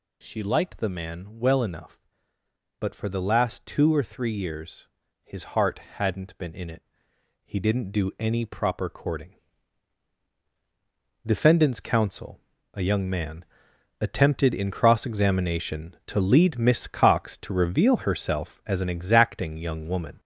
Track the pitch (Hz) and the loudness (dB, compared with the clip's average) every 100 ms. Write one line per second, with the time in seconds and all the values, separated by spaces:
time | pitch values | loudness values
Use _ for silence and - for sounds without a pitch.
0 | _ _ - 110 98 127 180 - 107 90 | _ _ -12 -6 0 0 0 -4 -4 -4
1 | 82 85 101 113 123 135 110 80 80 _ | -6 -8 -12 -2 2 2 0 -6 -14 _
2 | _ _ _ _ _ _ _ _ 107 - | _ _ _ _ _ _ _ _ -6 -4
3 | 101 95 92 113 120 - - - 151 156 | -6 -4 2 2 2 -4 -6 2 2 2
4 | 127 - 120 107 90 78 80 - _ _ | -2 -4 -4 -2 -4 -6 -10 -16 _ _
5 | _ _ _ 95 - - 98 - - - | _ _ _ -12 -4 0 0 -2 -20 -4
6 | 101 95 95 - 85 87 85 80 _ _ | -4 -4 -12 -10 -10 -8 -10 -12 _ _
7 | _ _ _ _ _ 101 101 117 98 104 | _ _ _ _ _ -2 0 0 -2 -2
8 | 95 - 110 117 113 - 101 - 90 - | -2 -2 -2 -2 -4 -4 -4 -2 -6 -6
9 | - 80 80 _ _ _ _ _ _ _ | -8 -8 -10 _ _ _ _ _ _ _
10 | _ _ _ _ _ _ _ _ _ _ | _ _ _ _ _ _ _ _ _ _
11 | _ _ 110 110 151 170 151 123 - 117 | _ _ -2 4 4 6 2 0 0 0
12 | 104 - - - _ _ _ - 92 101 | 0 -4 -14 -14 _ _ _ -4 0 0
13 | 95 92 80 80 - _ _ _ _ _ | 0 -2 -4 -8 -18 _ _ _ _ _
14 | 107 - 143 143 135 - 98 - 117 117 | -6 2 2 4 0 2 -4 2 4 4
15 | 120 107 101 92 87 85 - 78 82 - | 0 2 2 2 0 -2 -4 -8 -10 -16
16 | - - 95 135 180 120 117 120 - - | -4 0 4 6 6 2 2 2 -4 2
17 | 113 80 - - - 92 87 101 226 254 | 4 4 -2 -16 -4 0 2 2 2 2
18 | - 90 - 76 - _ - 92 90 87 | 0 -2 -2 -4 -4 _ -4 -2 -2 -4
19 | 90 113 117 - 85 80 82 78 80 90 | 4 4 4 0 -6 -4 -6 -6 -4 -4
20 | 76 - | -4 -10